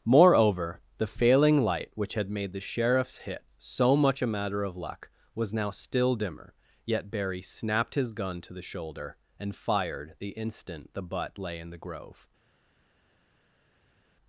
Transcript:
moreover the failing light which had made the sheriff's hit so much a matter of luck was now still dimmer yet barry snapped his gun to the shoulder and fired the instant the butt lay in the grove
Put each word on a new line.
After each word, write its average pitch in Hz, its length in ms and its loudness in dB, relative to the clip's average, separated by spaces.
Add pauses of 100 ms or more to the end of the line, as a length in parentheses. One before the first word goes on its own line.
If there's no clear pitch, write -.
moreover 107 760 6 (160)
the 110 80 0
failing 135 580 4
light 87 300 -2
which 104 220 -4
had 101 140 -2
made 101 240 -6
the 98 60 -6
sheriff's 120 600 -2
hit - 240 -10 (160)
so - 360 6
much 139 280 2
a 123 40 0
matter 101 360 -2
of 92 120 -4
luck 82 340 -8 (260)
was 107 180 -2
now 107 160 0
still 127 460 0
dimmer 87 400 -6 (320)
yet 101 240 -2
barry 95 320 -4
snapped 110 500 -2
his 127 180 -2
gun 95 300 -6
to - 120 -16
the 90 100 -10
shoulder 78 540 -10 (220)
and 101 160 -4
fired 80 640 -2
the 104 100 -8
instant 107 640 -8
the 98 80 -6
butt 87 400 -6
lay 87 200 -6
in 85 120 -10
the 87 80 -14
grove - 480 -12 (2000)